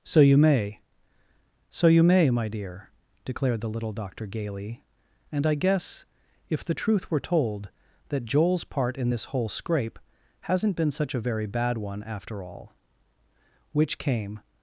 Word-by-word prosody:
"So 160 - +3
you 140 -1 +9
may; 130 - +4 0.9
so 175 - 0
you 165 0 +8
may, 175 -4 +6
my 120 -2 0
dear," 100 -3 -8 0.3
declared 125 -3 -2
the 115 - -3
little 110 0 -5
doctor 105 +1 -8
gaily. 105 +3 -7 0.5
"And 145 0 -1
I 155 - +4
guess, 185 +5 0 0.4
if 155 - -3
the 165 - 0
truth 210 +1 0
were 155 - +2
told, 110 - -1 0.4
that 135 -4 -3
Joel's 165 +8 +2
part 130 -3 -3
in 125 -2 0
this 120 -2 -2
whole 120 -5 -3
scrape 115 - -2 0.4
hasn't 185 +2 0
been 160 -3 +1
such 150 +1 -2
a 125 - -2
very 110 -2 -2
bad 120 +3 -1
one 100 -1 -6
after 105 -1 -8
all." 90 -1 -14 1.0
Which 150 0 +2
came 105 -6 -3
120 Hz, 160 wpm, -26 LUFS, 110-155 Hz, 1.0 s, you